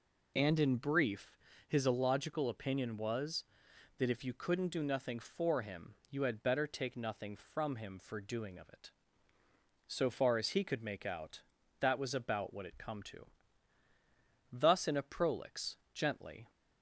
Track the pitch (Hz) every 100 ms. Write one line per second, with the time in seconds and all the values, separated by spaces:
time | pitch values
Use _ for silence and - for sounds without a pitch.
0 | _ _ _ 131 143 156 147 123 143 160
1 | 127 98 - _ - - _ 147 131 123
2 | 127 139 156 156 131 110 139 139 123 107
3 | 107 120 147 - - _ - - - _
4 | 123 120 131 - - 175 180 170 147 135
5 | - 120 - - 170 143 104 90 107 -
6 | _ 139 135 110 127 131 151 - 127 123
7 | 113 107 104 104 - - 151 120 107 95
8 | - 107 98 120 104 90 82 - - _
9 | _ _ _ _ _ _ _ _ _ -
10 | 131 - 127 113 110 196 190 127 110 101
11 | 101 85 80 - _ _ _ _ 131 131
12 | 131 131 120 107 95 98 92 - - 107
13 | - - - _ _ _ _ _ _ _
14 | _ _ _ _ _ 123 151 185 - 143
15 | - - 170 107 - - - - _ -
16 | 147 - 80 - 117 _ _ _